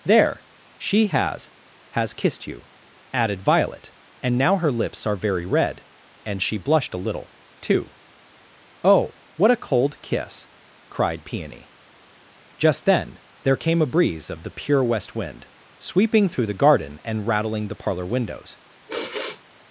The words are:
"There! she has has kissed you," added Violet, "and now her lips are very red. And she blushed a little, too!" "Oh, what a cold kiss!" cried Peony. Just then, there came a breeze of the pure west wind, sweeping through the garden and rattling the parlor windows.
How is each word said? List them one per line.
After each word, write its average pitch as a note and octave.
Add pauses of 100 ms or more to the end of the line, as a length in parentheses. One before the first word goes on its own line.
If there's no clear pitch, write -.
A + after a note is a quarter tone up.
"There! D#3+ (340)
she G#3+
has A#2+ (400)
has A2+
kissed -
you," B1 (440)
added G#2
Violet, D3 (300)
"and B2
now D#3
her D#3+
lips A2
are G#2
very F#2
red. G2+ (400)
And G2+
she -
blushed C#3
a F#2
little, G2+ (260)
too!" - (840)
"Oh, F3 (180)
what A3
a A#3
cold C3+
kiss!" - (400)
cried E2
Peony. D2+ (840)
Just -
then, D3+ (240)
there C3+
came E3
a C3
breeze G#2+
of E2
the G2
pure C#3
west A#2
wind, F2 (300)
sweeping G#3+
through A#2+
the G2+
garden G2
and A2
rattling G#2+
the G2+
parlor F2+
windows. G2 (1120)